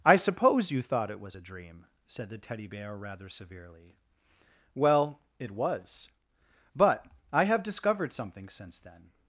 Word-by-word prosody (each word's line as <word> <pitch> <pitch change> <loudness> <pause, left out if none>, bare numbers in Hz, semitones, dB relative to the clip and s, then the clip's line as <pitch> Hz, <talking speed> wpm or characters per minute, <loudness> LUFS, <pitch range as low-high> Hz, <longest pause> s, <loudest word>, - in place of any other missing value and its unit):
"I 180 +4 +10
suppose 200 - +3
you 135 -2 -1
thought 120 -4 -3
it 105 - -12
was 100 -2 -15
a 95 - -16
dream," 90 -2 -17 0.2
said 120 -4 -10
the 115 - -12
Teddy 110 0 -11
bear 105 +1 -11
rather 100 -1 -13
severely. 85 -2 -17 0.8
"Well, 145 +1 +3 0.2
it 125 -6 -10
was. 60 -9 -5 0.7
But - - +4 0.3
I - - +5
have 220 +2 +2
discovered 205 - -1
something 95 -5 -11
since 95 -3 -12
then. 85 -1 -24
105 Hz, 155 wpm, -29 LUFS, 95-150 Hz, 0.8 s, I